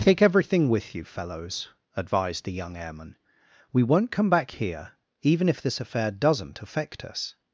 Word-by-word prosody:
Take 195 +1 +7
everything 185 -5 +5
with 110 -2 0
you, 85 - -7
fellows," 85 +1 -8 0.3
advised 90 -4 -2
the 100 - -5
young 90 -1 -8
airman. 80 -2 -12 0.6
"We 125 -1 +6
won't 175 - +3
come 205 -1 +2
back 175 -2 +3
here, 85 -8 -6 0.3
even 170 +4 +4
if - - 0
this 135 - -2
affair 110 -3 -2
doesn't 105 - 0
affect - - -6
us." - - -6
110 Hz, 165 wpm, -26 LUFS, -, 0.6 s, Take